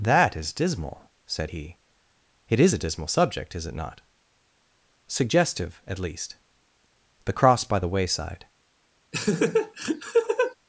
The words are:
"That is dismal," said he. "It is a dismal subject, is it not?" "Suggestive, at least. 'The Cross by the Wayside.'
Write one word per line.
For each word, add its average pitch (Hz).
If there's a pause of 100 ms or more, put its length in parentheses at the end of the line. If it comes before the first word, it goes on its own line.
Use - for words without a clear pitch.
"That 127
is 78
dismal," 120 (160)
said -
he. 78 (680)
"It 110
is 170
a 101
dismal 80
subject, -
is 82
it 82
not?" - (1040)
"Suggestive, 113
at 92
least. 92 (880)
'The -
Cross 127
by 104
the 92
Wayside.' 85 (2250)